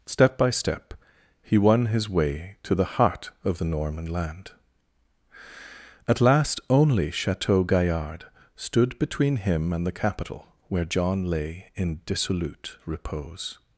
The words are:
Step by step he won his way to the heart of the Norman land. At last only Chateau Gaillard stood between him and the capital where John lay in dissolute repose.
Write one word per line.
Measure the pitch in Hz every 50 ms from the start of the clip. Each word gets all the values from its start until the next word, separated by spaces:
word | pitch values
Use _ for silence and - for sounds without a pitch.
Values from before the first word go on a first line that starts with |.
| _
Step | - - - 131 127 -
by | - 127 127
step | 117 - - - 78 - _ _ - - _ _ _ _ _ _ _ _ _
he | - 113
won | 104 101 104 110 120 120
his | 110 110 113 107 107
way | 92 87 76 73 71 78 85 95 101 _ -
to | - 95
the | 87 92 - -
heart | - 120 95 - - - - _ _ -
of | 101 87
the | - 85
Norman | 82 80 76 76 76 76 78 82 82
land. | 85 87 85 78 80 92 92 - - _ _ _ _ _ _ _ _ _ _ _ _ _ _ _ - - - - - - - - - - - - - _ _
At | - 113 -
last | 120 123 139 151 147 - - - _ _
only | 127 139 156 151 131 98 76 76
Chateau | - - - - 92 - - - 101 95 92
Gaillard | 87 98 92 90 87 85 82 76 76 80 80 - - _ _ _ _ _
stood | - - - - 120 120 127 - _
between | 160 - - - 143 143 143
him | 117 95 98 85 78 78 85
and | 87 82 85
the | 90
capital | 87 - - 104 - - - - - - - _ _ _ _ _
where | 101 90 82
John | 82 - 92 87 90 95 98 90
lay | 90 85 78 76 78 82 90 92 _ _
in | - 95 85 80 76 _
dissolute | - 95 - - - 98 87 85 71 - _ - - - _ _
repose. | 80 80 76 _ - - 76 71 80 82 - - - - _ _ _ _